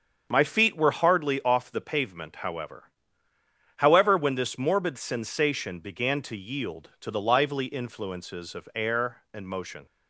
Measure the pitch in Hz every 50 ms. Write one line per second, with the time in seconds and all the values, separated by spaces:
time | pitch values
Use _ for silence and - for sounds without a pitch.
0 | _ _ _ _ _ _ 120 131 151 - - - 226 220 - 165 156 147 131 -
1 | - 170 180 175 147 143 135 135 - 123 123 123 - - - 110 - - - 151
2 | 131 104 90 85 80 76 - - - 92 85 82 78 71 67 - - _ _ _
3 | _ _ _ _ _ _ _ _ _ _ _ _ _ _ _ - 143 151 160 185
4 | 196 208 196 180 147 143 135 127 127 - - - 131 151 185 202 175 170 139 -
5 | - - 131 117 110 - - - 151 147 139 - - 101 90 85 80 101 87 -
6 | 120 127 139 143 131 - 120 98 95 107 135 143 120 92 80 80 - - _ _
7 | - 117 104 104 98 113 120 135 147 135 143 139 131 - - 131 123 117 - -
8 | 107 95 92 90 - - 98 87 87 82 - 90 - - _ 110 110 110 117 117
9 | 120 123 120 _ _ _ - 107 98 92 95 95 90 - - 76 73 _ _ _
10 | _